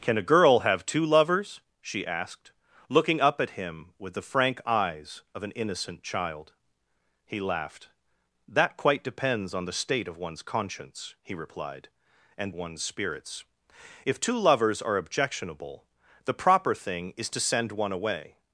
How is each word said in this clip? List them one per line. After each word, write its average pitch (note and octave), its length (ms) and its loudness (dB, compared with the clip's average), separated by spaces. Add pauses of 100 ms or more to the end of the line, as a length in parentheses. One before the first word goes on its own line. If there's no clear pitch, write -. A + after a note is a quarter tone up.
"Can A2+ 160 2
a G#2 60 0
girl C#3+ 380 8
have F#2+ 260 2
two D#3+ 180 0
lovers?" D#3 560 4 (180)
she - 280 -6
asked, F2 440 -8 (380)
looking D#3 320 4
up C#3+ 180 4
at C3 120 0
him E2 480 -10
with F#2+ 160 -10
the G2 80 -4
frank C3 420 2
eyes F2+ 560 -2 (140)
of F#2 80 -6
an G2+ 80 -6
innocent G2+ 500 -6
child. E2 520 -6 (720)
He A2 160 -8
laughed. E2+ 500 -4 (580)
"That D3+ 300 0
quite C#3+ 260 2
depends A#2 500 -2
on F2+ 120 -2
the F2 140 -6
state A#2+ 280 -2
of E2 100 -10
one's E2 240 -8
conscience," - 800 -8
he G2+ 140 -10
replied, D2 540 -10 (460)
"and G2+ 200 -6
one's E2 260 -10
spirits. - 640 -8 (600)
If C3 160 -2
two A#3+ 180 -2
lovers A2+ 420 4
are G#2 160 -2
objectionable, D#2+ 880 -6 (400)
the B2 100 -2
proper F#3 380 4
thing F2+ 440 -6
is A2+ 140 -8
to A#2+ 100 -6
send A#2 320 -2
one G#2 180 -2
away." F2+ 460 -4 (160)